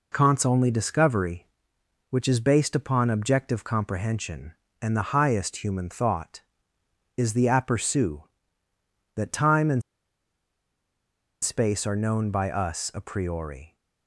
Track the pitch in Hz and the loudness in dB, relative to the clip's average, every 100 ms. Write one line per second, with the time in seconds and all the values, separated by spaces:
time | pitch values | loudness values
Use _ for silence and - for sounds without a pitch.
0 | _ - 143 139 127 127 123 113 - - | _ 2 4 4 2 4 2 0 -2 2
1 | 156 110 90 87 _ _ _ _ _ _ | 2 2 -2 -6 _ _ _ _ _ _
2 | _ 127 131 123 120 147 143 143 - 127 | _ -2 0 2 4 4 4 -4 0 0
3 | 120 107 107 135 - 117 - 110 104 92 | 2 0 2 0 0 -6 -2 -2 -2 -4
4 | 110 113 - 73 73 - _ _ 113 110 | -4 -4 -6 -10 -14 -20 _ _ -2 -2
5 | 101 143 147 110 - - 107 95 90 - | 0 0 2 0 -2 -6 -4 -4 -6 -2
6 | 120 87 78 - _ _ _ _ _ _ | -2 -2 -6 -20 _ _ _ _ _ _
7 | _ - 120 113 123 127 - 117 - 143 | _ -4 -2 2 4 2 2 -2 0 0
8 | 101 73 _ _ _ _ _ _ _ _ | 0 -4 _ _ _ _ _ _ _ _
9 | _ - 104 - 151 156 156 131 - _ | _ -6 -6 0 2 4 2 0 -4 _
10 | _ _ _ _ _ _ _ _ _ _ | _ _ _ _ _ _ _ _ _ _
11 | _ _ _ _ - - 110 101 107 104 | _ _ _ _ -6 0 0 0 -2 -2
12 | 110 110 107 98 95 98 87 78 - 101 | 0 0 0 0 -2 -2 -4 -4 -8 -10
13 | - 104 90 85 78 67 78 _ _ _ | -8 -4 -4 -4 -6 -10 -18 _ _ _